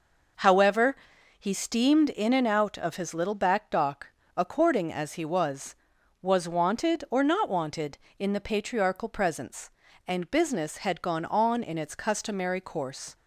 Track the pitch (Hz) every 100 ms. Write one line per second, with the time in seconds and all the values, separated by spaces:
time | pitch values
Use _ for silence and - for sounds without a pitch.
0 | _ _ _ - 202 190 202 202 247 269
1 | - _ _ _ 202 196 - 226 254 302
2 | 285 - 214 262 240 208 208 - 170 -
3 | 165 165 180 208 190 202 _ 180 143 143
4 | - _ _ - 185 - 330 254 165 135
5 | 151 - 156 180 156 139 - - _ _
6 | _ _ 180 190 170 170 175 220 330 330
7 | - 247 285 370 415 185 156 165 147 -
8 | _ _ 196 202 - 214 - 240 190 190
9 | 226 - 185 147 131 - - _ _ -
10 | - 180 180 285 330 220 151 - 202 170
11 | 185 160 165 202 226 240 202 160 151 -
12 | - 208 - 202 180 185 - 165 135 139
13 | - -